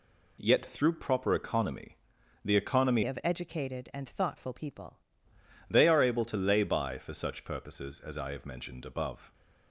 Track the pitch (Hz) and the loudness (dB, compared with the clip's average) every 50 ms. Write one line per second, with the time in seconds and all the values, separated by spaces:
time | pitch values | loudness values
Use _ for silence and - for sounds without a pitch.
0 | _ _ _ _ _ _ _ - - 107 117 - - - - - 143 160 165 - | _ _ _ _ _ _ _ -4 2 4 4 4 2 -8 -4 0 0 0 0 0
1 | - - 131 127 - 104 92 80 - - - 113 110 85 65 52 - - - _ | -2 -2 -2 0 2 0 0 0 0 -2 -2 0 0 0 -4 -8 -12 -16 -20 _
2 | _ _ _ _ _ _ _ _ _ 95 104 101 98 - - 127 131 131 123 117 | _ _ _ _ _ _ _ _ _ 2 2 2 2 4 2 2 2 4 2 2
3 | 104 120 135 - - 165 175 - 175 - - 165 139 131 131 127 127 - - 139 | 0 0 -2 -2 -2 -2 -2 -2 -6 -6 -6 -6 -6 -4 -6 -10 -10 -10 -10 -10
4 | 139 - - - 190 147 - - - 131 120 - 151 143 _ - 92 67 - _ | -10 -8 -2 -2 -2 -2 -2 -6 -8 -8 -8 -6 -8 -10 _ -10 -14 -14 -16 _
5 | _ _ _ _ _ _ _ - _ _ - - - - - 120 147 170 165 151 | _ _ _ _ _ _ _ -20 _ _ -20 -20 -10 4 6 6 8 8 6 6
6 | 131 127 113 120 113 - - 101 95 98 104 107 104 85 87 78 69 65 65 65 | 6 4 4 0 -2 0 0 0 4 4 4 4 4 4 2 0 0 -2 -6 -8
7 | - - 78 - - 73 - - _ - 76 67 - 73 - - 69 69 69 - | -8 -10 -8 -4 -4 -4 -6 -6 _ -6 -8 -6 -6 -10 -10 -8 -8 -8 -8 -10
8 | - 78 73 73 69 69 71 65 - 69 65 62 - - 64 64 62 67 65 80 | -10 -8 -6 -6 -6 -6 -6 -8 -8 -10 -10 -10 -10 -10 -12 -12 -12 -8 -4 -4
9 | 80 67 62 - - - _ _ _ _ _ _ _ _ | -4 -4 -4 -10 -16 -20 _ _ _ _ _ _ _ _